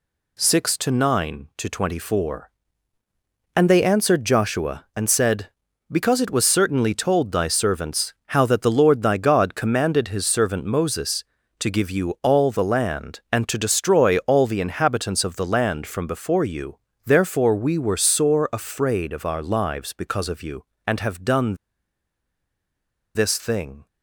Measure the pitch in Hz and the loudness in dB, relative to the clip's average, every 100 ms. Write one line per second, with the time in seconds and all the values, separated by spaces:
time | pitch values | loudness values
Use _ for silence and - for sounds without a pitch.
0 | _ _ _ _ - 165 - - - 127 | _ _ _ _ 0 0 0 -4 -2 0
1 | 139 117 78 73 71 - 107 - 92 85 | 2 0 -2 -8 -16 -10 -10 -4 -4 -4
2 | - 107 80 69 - _ _ _ _ _ | -2 -2 -2 -6 -12 _ _ _ _ _
3 | _ _ _ _ _ - 180 180 180 208 | _ _ _ _ _ 2 6 6 4 2
4 | - 170 110 123 107 - 73 67 _ - | 2 0 4 2 2 -4 -6 -8 _ -4
5 | 107 - 120 107 101 _ _ _ _ 147 | -2 2 2 0 -4 _ _ _ _ -2
6 | - 247 247 127 - - 190 139 113 104 | 0 0 0 0 2 2 2 2 0 0
7 | - 180 113 90 82 - 104 85 80 - | 0 0 2 -2 0 0 0 0 -4 -4
8 | - _ - 139 123 120 120 117 151 135 | -6 _ -4 0 2 2 2 4 4 4
9 | 110 101 139 143 95 - 113 123 156 151 | 2 2 2 4 2 -2 -2 0 2 0
10 | 107 101 - - 107 95 76 135 160 85 | -2 -4 -2 0 0 0 -2 -2 0 -4
11 | 71 - - _ _ _ 113 101 92 95 | -4 -6 -8 _ _ _ -2 -2 -2 -2
12 | 87 - 123 143 139 113 95 120 107 73 | -4 -2 2 4 2 0 0 0 -2 -6
13 | 67 - _ 117 117 113 107 - - 180 | -10 -18 _ -2 -2 -4 -2 -2 2 4
14 | 113 90 - 139 123 107 90 - 156 120 | 6 4 4 2 4 0 -4 0 0 0
15 | - 95 95 85 90 113 117 78 76 - | -4 -4 -4 -4 -2 0 0 -4 -8 -8
16 | 85 85 - 180 127 76 69 - _ _ | -6 -8 -2 -2 -2 -6 -10 -14 _ _
17 | - 147 185 143 120 107 127 165 117 92 | 2 2 2 2 2 2 -2 -2 -2 0
18 | - - 147 151 151 113 - - 139 107 | 0 2 2 2 0 -6 -10 -4 -2 -2
19 | 80 76 85 80 80 110 90 71 69 - | -4 -6 -4 -4 -2 0 0 -4 -10 -12
20 | 90 104 90 80 78 67 _ _ - 107 | -6 -4 -4 -6 -8 -12 _ _ -4 -2
21 | 107 90 95 131 120 95 _ _ _ _ | -4 -4 -2 0 0 -4 _ _ _ _
22 | _ _ _ _ _ _ _ _ _ _ | _ _ _ _ _ _ _ _ _ _
23 | _ 107 104 - - 110 73 71 _ _ | _ -2 -2 -2 -4 -4 -4 -14 _ _